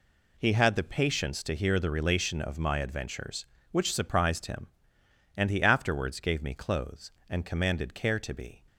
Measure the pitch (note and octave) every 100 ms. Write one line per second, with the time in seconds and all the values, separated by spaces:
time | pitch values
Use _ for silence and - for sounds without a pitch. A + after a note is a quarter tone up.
0 | _ _ _ _ A#2 G#2+ A#2 G2+ - -
1 | C#3+ - C#2 C2 - D#2 F#2+ F#2+ E2+ D#2
2 | D#2+ F2+ - E2 C#2+ D2 D#2 D2 C2+ C#2
3 | B1+ - - - - - _ E3+ F#3 -
4 | F#2+ F#2+ E2+ D#2+ - - - _ _ _
5 | _ _ _ - G2+ G2+ F#2 C3 - D2
6 | C2 - F2 D#2+ D2 C2 - F2 C#2 C#2
7 | - _ - F2+ F2 E2+ F#2 F2 C2 -
8 | A2+ A2 - C2+ B1 - _